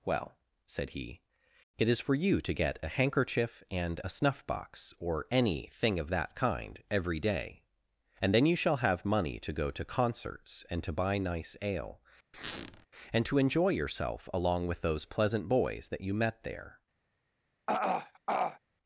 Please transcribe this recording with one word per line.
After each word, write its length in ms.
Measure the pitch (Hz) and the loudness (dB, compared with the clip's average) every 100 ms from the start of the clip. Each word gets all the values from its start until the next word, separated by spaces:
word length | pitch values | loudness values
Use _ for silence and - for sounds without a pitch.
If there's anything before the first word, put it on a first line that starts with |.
'Well,' 340 | - 76 - _ _ _ | 0 -2 -2 _ _ _
said 260 | - - 69 | -8 -6 -4
he, 300 | 71 60 - _ _ _ _ _ - | -6 -10 -14 _ _ _ _ _ 0
'it 100 | 113 | 2
is 120 | 120 | 4
for 160 | - | 2
you 260 | 139 190 123 | 2 4 2
to 120 | - | 2
get 280 | 80 73 - | 0 0 0
a 60 | 76 | -4
handkerchief 720 | - 135 139 127 - 117 - - | 0 2 2 0 0 -2 -6 -6
and 320 | 92 87 85 | -4 -2 -4
a 60 | 95 | -2
snuff 360 | - 143 - | 2 2 0
box, 480 | - 101 - - - - | -6 -6 -6 -4 -4 -2
or 260 | 87 78 - | -4 -2 0
any 360 | 127 120 73 - | 2 2 0 -6
thing 260 | - 117 90 | -2 0 0
of 100 | 73 | 0
that 260 | 90 - | -2 -2
kind, 460 | - 123 69 52 - _ | -2 -2 -2 -8 -14 _
every 280 | 104 87 80 | -2 0 0
day; 440 | 104 87 - - _ _ _ _ _ _ | 0 -2 -4 -14 _ _ _ _ _ _
and 140 | 95 | 4
then 120 | 107 | 6
you 120 | 151 175 | 6 4
shall 200 | 175 139 | 2 2
have 280 | 117 90 | 2 2
money 340 | 101 107 78 57 | 2 2 0 -4
to 140 | - | -6
go 180 | 80 71 | -2 -2
to 140 | - | -2
concerts, 800 | - - 120 117 - - - - - | -4 0 0 0 -8 -8 -6 -6 -4
and 140 | 87 | -4
to 80 | - | -2
buy 260 | 80 92 101 | -2 0 0
nice 380 | 92 85 - - | 0 -2 -4 -4
ale, 400 | 101 90 53 - _ - _ - - - - - _ - - | -4 -4 -6 -12 _ -20 _ -10 -8 -8 -12 -16 _ -20 -2
and 120 | 113 113 | 0 2
to 120 | 139 | 2
enjoy 300 | 135 156 190 | 4 4 2
yourself 600 | 120 71 - 62 58 - | 2 -2 -2 -4 -4 -4
along 340 | 90 87 87 87 | 0 2 2 0
with 140 | 87 | 0
those 240 | 82 78 | 0 0
pleasant 420 | - - 107 107 87 | -2 0 2 0 2
boys 400 | 127 71 53 - | 2 2 -2 -8
that 140 | - | -6
you 120 | 95 | -4
met 300 | 104 113 - | 0 -2 -2
there.' 380 | - 85 - - _ _ _ _ _ _ _ _ - 214 202 185 - _ - - 175 - _ _ | -10 -10 -14 -20 _ _ _ _ _ _ _ _ -2 0 2 0 -4 _ -2 0 0 -4 _ _